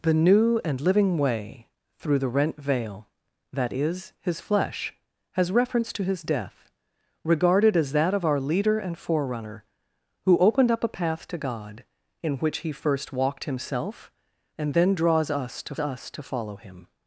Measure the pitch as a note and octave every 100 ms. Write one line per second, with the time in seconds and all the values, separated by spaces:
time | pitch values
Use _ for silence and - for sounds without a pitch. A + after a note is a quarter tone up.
0 | E3 D#3 E3 G#3 A3+ A#3 E3+ C3 D#3 G3
1 | G3 E3+ C#3 A2+ G#2 G2+ - _ _ _
2 | D#3 C#3+ B2+ C3 D3+ D#3 C#3 B2+ A2 G2+
3 | G#2+ _ _ _ _ C3 B2 C3 D3+ F3+
4 | - _ - E3 - G#3 A#2+ - - _
5 | _ _ _ - F3+ G#3 B3 A#3+ A#3 -
6 | F#3 F#3 D3+ C#3 G2+ _ _ _ _ _
7 | _ _ D#3+ D#3+ F3 F#3+ A3 F3 C#3 D3
8 | E3 G3 E3+ C#3+ C3+ F3 G#3 G#3+ F3+ E3+
9 | - D#3+ C3+ A#2 G#2+ G#2+ _ _ _ _
10 | _ _ - F3 F#3 A3+ B3 A#3 A3+ -
11 | E3 D#3+ - E3 C3+ A2+ G#2 G#2+ - _
12 | _ _ D#3+ C3+ D#3 - E3 C#3+ D3+ C#3
13 | - B2+ C3 - - B2+ - C3 E3 -
14 | - _ _ _ _ - D3+ E3 F#3 F3+
15 | E3+ D#3+ D3+ C#3+ B2 - - D3 D3 B2
16 | - - C#3+ B2+ G#2+ G2+ F#2+ F#2 F2 _